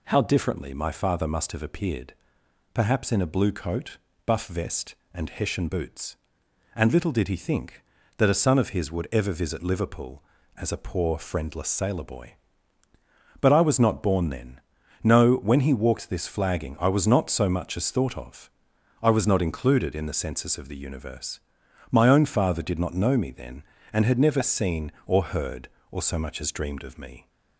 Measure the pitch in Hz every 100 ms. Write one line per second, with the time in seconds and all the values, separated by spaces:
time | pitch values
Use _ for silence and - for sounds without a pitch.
0 | - 180 104 143 - - 69 67 78 -
1 | 95 87 80 78 - 78 76 - 98 67
2 | 64 _ _ _ _ _ _ - 107 131
3 | - 110 85 95 101 98 95 104 - -
4 | _ _ - 110 - 85 82 - - -
5 | _ - 80 - 110 - 82 90 71 -
6 | - - _ _ _ _ _ 110 113 160
7 | 175 120 92 92 - 98 60 - _ _
8 | _ - 104 98 131 135 110 92 76 85
9 | - 113 101 85 82 73 90 92 95 -
10 | 65 65 _ _ _ - 87 80 - 95
11 | 85 78 - 87 78 73 - - 98 92
12 | 65 64 58 _ _ _ _ _ _ _
13 | _ _ _ - 135 147 160 127 113 -
14 | 101 95 82 64 62 62 _ _ _ _
15 | 110 117 120 127 98 135 139 117 117 110
16 | - 87 - - 95 90 67 71 92 98
17 | 98 131 - - 98 90 - - - 127
18 | 131 - 60 - - _ _ _ _ _
19 | 113 110 98 92 85 - 127 139 78 76
20 | 78 - 82 76 80 - 71 71 69 67
21 | 65 64 - - _ _ _ _ - 117
22 | 120 143 147 113 95 80 78 80 85 87
23 | 107 135 73 62 62 65 - _ - 107
24 | 110 123 151 135 - - 98 80 76 -
25 | - 95 82 87 67 64 - _ _ 92
26 | - 85 78 - 76 - 73 71 69 69
27 | 65 62 _ _ _